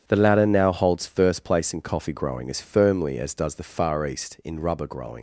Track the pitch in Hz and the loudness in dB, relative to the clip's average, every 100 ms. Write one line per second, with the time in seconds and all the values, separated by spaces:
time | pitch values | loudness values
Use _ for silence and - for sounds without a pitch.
0 | _ 101 104 104 104 101 95 87 92 85 | _ 4 6 6 4 4 4 2 0 0
1 | - - 92 87 - 87 82 85 - 87 | -4 2 2 2 -2 -2 -2 -8 -6 -6
2 | - 69 73 62 62 67 - 107 101 95 | -6 -6 -6 -6 -8 -10 -2 4 4 2
3 | 76 64 69 - 78 - - - 82 76 | -2 -4 -8 -4 -4 -4 -10 -4 -2 0
4 | 73 - - - - 80 82 80 73 65 | -4 -6 -12 -12 -10 -6 -4 -4 -6 -10
5 | 58 60 | -12 -12